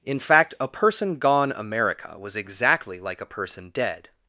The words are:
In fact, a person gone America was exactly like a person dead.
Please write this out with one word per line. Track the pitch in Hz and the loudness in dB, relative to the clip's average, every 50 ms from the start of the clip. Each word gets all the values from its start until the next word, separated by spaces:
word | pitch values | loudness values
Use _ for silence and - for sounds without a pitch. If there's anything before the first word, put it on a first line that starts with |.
| _ | _
In | 135 139 135 | -4 -6 -6
fact, | - - 160 156 160 - - _ | 4 6 6 6 6 4 -2 _
a | 135 | -6
person | 131 - - - 190 185 - 208 196 170 | -6 -2 2 2 2 2 0 -4 -4 -4
gone | 135 139 139 143 143 139 139 | 2 4 4 4 4 4 0
America | - - 110 104 110 113 113 98 87 - - 82 78 | -2 -6 -6 -4 -2 0 0 0 0 -2 -10 -16 -16
was | 90 98 101 95 | -14 -12 -8 -8
exactly | 107 101 95 95 - 120 131 160 160 - 104 92 90 | -8 -8 -8 -6 0 2 2 2 2 -2 -12 -12 -10
like | 92 95 92 - | -8 -10 -8 -8
a | 98 | -12
person | _ - - 95 92 - 101 92 90 | _ -8 -8 -8 -8 -8 -16 -16 -8
dead. | _ 127 123 101 82 85 - - _ _ _ | _ -2 -2 -2 -4 -8 -14 -20 _ _ _